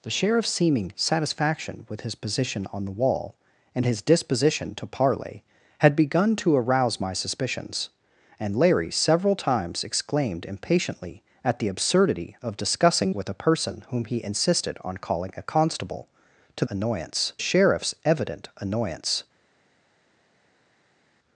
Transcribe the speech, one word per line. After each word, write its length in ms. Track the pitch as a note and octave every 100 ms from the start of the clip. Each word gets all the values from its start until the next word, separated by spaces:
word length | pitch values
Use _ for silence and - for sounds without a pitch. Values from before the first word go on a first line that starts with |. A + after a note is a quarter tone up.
The 60 | A2
sheriff's 400 | - G3 A#3 G#3+
seeming 440 | - E3+ C3+ F#2
satisfaction 880 | - - D#3+ D3+ - D#3 D#3 - G2 A2+
with 140 | G#2+
his 140 | A#2
position 520 | - A2 A#2+ B2+ G#2 F#2+
on 120 | G2+
the 60 | G2
wall 440 | G2 C3 D#2+ E2 - _ _ _
and 100 | B2+
his 160 | B2 A2
disposition 720 | - E3 - B2 C#3+ - F2+
to 120 | G2 -
parley 560 | - C3+ A2 - G#2+ _ _ _ _
had 180 | D3+
begun 400 | C#3+ D3 E3 G#3+
to 200 | G#3+ F3+
arouse 440 | C#3+ A#2 C3 B2 -
my 120 | F#2
suspicions, 760 | F2+ - - B2+ - - - - _ _ _ _ _
and 160 | G#2
Larry 360 | G#2 F3 B2 E2
several 440 | - - E3+ G3+
times 480 | G3 - A#2+ F2 E2
exclaimed 600 | - - - D3 B2+ E2+
impatiently 800 | - G2 - F3 - F#2 F#2 D2 _ _
at 160 | C3 A#2+
the 80 | G#2+
absurdity 680 | F#2+ - F3+ F#3 F2 E2+ -
of 140 | A#2+ G#2
discussing 580 | G2+ - E3+ - F#2+
with 160 | G2 F#2
a 60 |
person 500 | F#2+ - D#3+ - F#2 -
whom 160 | B2
he 180 | A2 A#2+
insisted 540 | G2+ G#2+ - F3 - -
on 120 | - F#2
calling 360 | - F2 F#2 -
a 60 |
constable, 680 | - D#3 D#3+ - F2+ - - _ _ _ _
to 100 | - -
annoyance 640 | G2 A2 G2+ D2 - - -
sheriff's 560 | - F3+ F#3+ E2+ - -
evident 440 | D3 D#3+ A2+ D2 - -
annoyance. 640 | G2 A2 G#2 D#2 - - - _ _ _ _ _ _ _ _ _ _ _ _ _ _ _ _ _ _ _ _